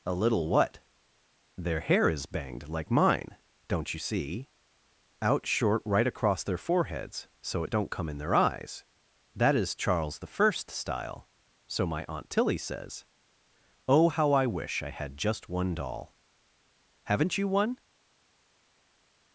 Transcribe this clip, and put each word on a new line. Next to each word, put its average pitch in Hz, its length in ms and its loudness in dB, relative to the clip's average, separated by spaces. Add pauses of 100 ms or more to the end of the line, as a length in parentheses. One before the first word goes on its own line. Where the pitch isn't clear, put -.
"A 92 120 -2
little 92 320 2
what?" 107 320 2 (760)
"Their 82 260 -2
hair 190 280 2
is 73 160 -2
banged 67 420 -8
like 80 220 -6
mine 131 480 2 (300)
don't 82 260 -2
you 82 60 -6
see? 92 500 -4 (720)
out 117 240 2
short 110 400 2
right 107 220 4
across 104 360 0
their 92 140 0
foreheads, 87 680 -2 (120)
so - 240 -2
it 80 80 -2
don't 107 220 0
come 80 180 -2
in 73 100 -4
their 78 140 -2
eyes: 90 520 0 (500)
that 127 220 4
is 98 180 0
Charles 82 460 0
the - 80 -12
First - 420 0
style - 600 -8 (360)
so 98 200 0
my 78 200 -2
aunt 76 220 -8
Tilly 214 300 0
says." - 480 -10 (840)
"Oh, 156 200 6
how 151 240 2
I 135 120 4
wish 90 380 -2
I 71 80 -6
had 71 260 -8
just - 320 -2
one 90 240 0
doll!" 65 420 -6 (920)
"Haven't 190 340 0
you 196 100 0
one?" 208 300 0 (1600)